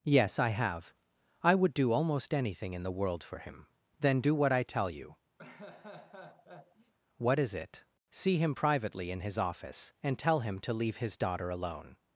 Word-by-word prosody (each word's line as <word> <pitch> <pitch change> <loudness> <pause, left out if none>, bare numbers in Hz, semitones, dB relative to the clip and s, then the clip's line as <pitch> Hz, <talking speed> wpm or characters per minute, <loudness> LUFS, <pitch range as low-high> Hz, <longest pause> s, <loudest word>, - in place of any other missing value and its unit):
"Yes, 140 -4 +5
I 120 - +4
have. 90 -6 -3 0.5
I 175 - +8
would 185 -1 +4
do 135 -6 +3
almost 150 +2 +1
anything 105 - -2
in 90 - -7
the 95 0 -5
world 90 -4 -2
for - - -11
him." - - -16 0.3
"Then 135 -3 +4
do 145 +2 +4
what 145 -3 +3
I 125 -1 +4
tell 100 -6 -2
you." 75 - -13 2.0
"What 125 +4 +3
is 130 -9 +1
it?" - - -9 0.3
"See 190 -2 +2
him 155 -4 +1
privately 120 -11 0
in 90 0 -6
his 105 0 -4
office, - - -4
and 135 -3 -1
tell 160 0 +3
him 100 -5 -5
to 120 - -3
leave 110 -1 -2
his 115 -6 -4
daughter 90 -1 -2
alone. 90 -4 -7
120 Hz, 180 wpm, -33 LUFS, 95-145 Hz, 2.0 s, I